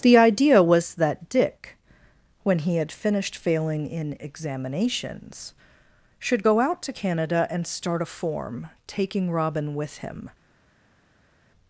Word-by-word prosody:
The 245 -1 +9
idea 230 0 +8
was 170 0 +3
that 165 +1 -1
Dick, 255 0 -1 0.7
when 190 -5 +2
he 170 +2 -1
had 155 -1 -2
finished 205 -2 -2
failing 155 -3 -1
in 155 -4 -7
examinations, 150 - -5 0.6
should 245 -3 -1
go 220 0 +5
out 345 +9 +1
to 270 - -4
Canada 170 -6 -1
and 170 -1 -4
start 170 +1 -2
a - - -1
form, 160 -5 -7 0.2
taking 190 -2 -3
Robin 155 -2 -2
with 150 +1 -7
him. - - -12
170 Hz, 130 wpm, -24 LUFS, 155-205 Hz, 0.7 s, The